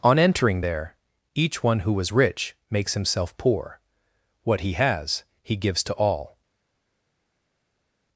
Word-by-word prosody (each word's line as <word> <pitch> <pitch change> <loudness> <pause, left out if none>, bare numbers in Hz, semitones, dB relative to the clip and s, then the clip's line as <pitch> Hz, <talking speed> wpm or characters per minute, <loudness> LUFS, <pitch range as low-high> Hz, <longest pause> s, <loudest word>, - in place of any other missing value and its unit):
On 125 +3 +7
entering 125 - +4
there, 85 -3 -4 0.4
each 155 +1 0
one 115 -2 +3
who 110 - -1
was 95 0 -1
rich 130 +3 +2 0.2
makes 100 -1 0
himself 95 -3 -1
poor. - - -1 0.6
What - - +1
he 95 -1 -3
has, 75 -5 +1 0.2
he 110 - -3
gives 100 -3 +1
to - - -4
all. 100 -9 -1
100 Hz, 130 wpm, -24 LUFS, 90-120 Hz, 0.6 s, On